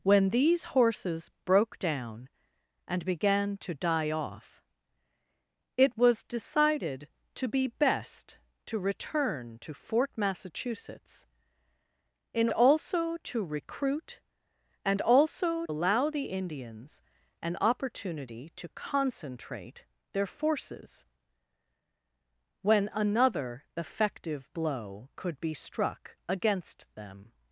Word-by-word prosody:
When 195 Hz, 0 st, +6 dB
these 300 Hz, -, +4 dB
horses 205 Hz, -9 st, +3 dB, 0.2 s
broke 195 Hz, +4 st, +4 dB
down 125 Hz, -, -3 dB, 0.6 s
and 180 Hz, -2 st, -2 dB
began 200 Hz, +3 st, +2 dB
to 175 Hz, -4 st, -5 dB
die 160 Hz, +1 st, +1 dB
off, 155 Hz, 0 st, -6 dB, 1.1 s
it 260 Hz, -1 st, +6 dB
was 240 Hz, -1 st, +5 dB
decided 240 Hz, -, +1 dB, 0.3 s
to 255 Hz, -, -1 dB
be 260 Hz, +2 st, +1 dB
best 270 Hz, +3 st, -1 dB, 0.3 s
to 220 Hz, -, -3 dB
return 195 Hz, -, -2 dB
to 155 Hz, -, -9 dB
Fort 240 Hz, -, 0 dB
Massachusetts 200 Hz, +3 st, -5 dB, 1.1 s
in 230 Hz, 0 st, +3 dB
also 330 Hz, -, +4 dB
to 235 Hz, -9 st, -2 dB
recruit 275 Hz, -, -4 dB, 0.7 s
and 195 Hz, 0 st, +2 dB
also 330 Hz, -, +4 dB
allow 205 Hz, -, +2 dB
the 295 Hz, -2 st, -3 dB
Indians 145 Hz, -9 st, -7 dB, 0.4 s
an 170 Hz, +1 st, -3 dB
opportunity 170 Hz, -, -2 dB
to 175 Hz, -1 st, -8 dB
concentrate 245 Hz, -, -4 dB, 0.3 s
their 200 Hz, 0 st, +1 dB
forces, 305 Hz, +7 st, -4 dB, 1.6 s
when 210 Hz, 0 st, +4 dB
another 210 Hz, -, +1 dB
effective 165 Hz, -, -3 dB
blow 130 Hz, -, -5 dB
could 170 Hz, -6 st, -5 dB
be 160 Hz, -2 st, -2 dB
struck -, -, -3 dB
against 190 Hz, 0 st, -1 dB
them. 100 Hz, +1 st, -14 dB
200 Hz, 100 wpm, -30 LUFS, 155-250 Hz, 1.6 s, When